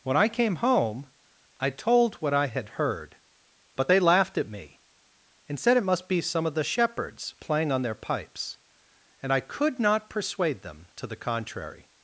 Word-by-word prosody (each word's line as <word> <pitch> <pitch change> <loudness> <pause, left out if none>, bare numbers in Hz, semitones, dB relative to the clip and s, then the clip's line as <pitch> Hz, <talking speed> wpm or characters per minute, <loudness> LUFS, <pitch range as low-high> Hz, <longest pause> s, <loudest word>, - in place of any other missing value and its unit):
When 130 +2 +1
I 210 +3 +6
came 225 -5 0
home, 140 - +1 0.5
I 135 - +1
told 235 - +3
what 150 -4 -2
I 145 0 +3
had 120 -4 -6
heard, - - -4 0.6
but 135 0 -1
they 185 +1 +7
laughed 185 +2 +4
at - - 0
me, 75 -11 -14 0.7
and 145 -1 -6
said 245 +1 +5
it 250 - +4
must 185 -1 0
be 180 -2 +1
some 165 -1 -1
of 160 -1 -2
the 155 - +1
shepherds 235 +4 -1
playing 155 -1 0
on 130 -1 +1
their 115 -3 -3
pipes, - - -6 0.6
and 135 0 0
I 135 - +3
could 295 -3 -2
not 215 -1 +2
persuade 190 - -2
them 80 +4 -15
to - - -8
the - - -9
contrary. 115 -2 -6
160 Hz, 185 wpm, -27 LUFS, 130-210 Hz, 0.7 s, they